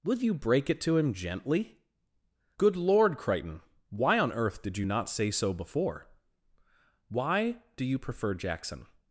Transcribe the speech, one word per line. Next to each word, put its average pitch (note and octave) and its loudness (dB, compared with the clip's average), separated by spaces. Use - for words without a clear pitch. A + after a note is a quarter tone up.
Will A3+ 0
you A#3 2
break C#3 2
it D#3 -2
to D#3+ 2
him D3+ 2
gently?" F#2+ -4
"Good G3+ 4
lord, F#3+ 4
Crichton, E2 -2
why C3+ 2
on D3 2
earth A2+ -2
did F#2+ -6
you G2+ -2
not G2+ -2
say G#2+ -2
so G2 0
before? F#2 -6
Why F#3+ -2
do C3 -4
you C3 0
prefer A2+ -4
Jackson?" E2 -8